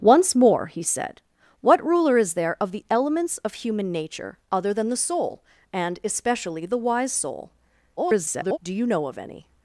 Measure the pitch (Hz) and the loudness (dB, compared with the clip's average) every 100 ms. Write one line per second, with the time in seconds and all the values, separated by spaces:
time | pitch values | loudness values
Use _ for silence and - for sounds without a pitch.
0 | 202 294 370 254 247 160 - 165 170 - | 8 8 6 6 6 6 -2 -6 -4 -4
1 | - - _ _ _ _ 240 349 302 349 | -6 -10 _ _ _ _ 4 4 4 2
2 | 320 247 196 175 165 - 196 196 _ 226 | 4 2 2 -2 -4 -2 -4 -6 _ 0
3 | 285 320 339 - 214 - 233 214 196 170 | 0 -2 -2 -4 -8 -6 -4 -2 -2 -4
4 | 156 - - - _ 190 196 208 220 247 | -6 -10 -14 -16 _ -2 -2 -2 -2 -2
5 | - 349 165 - _ _ _ 185 175 180 | -2 -2 -4 -6 _ _ _ -6 -4 -4
6 | 208 - 240 240 180 160 170 240 233 233 | -6 -4 -2 -2 -4 -8 -6 -4 -2 -2
7 | 254 - 135 - - _ _ _ _ - | -2 -4 -6 -8 -16 _ _ _ _ -4
8 | 349 214 156 - 175 285 175 190 240 180 | 0 0 0 -6 -4 -4 -4 -4 0 0
9 | 143 101 92 - - _ | -2 -8 -12 -16 -20 _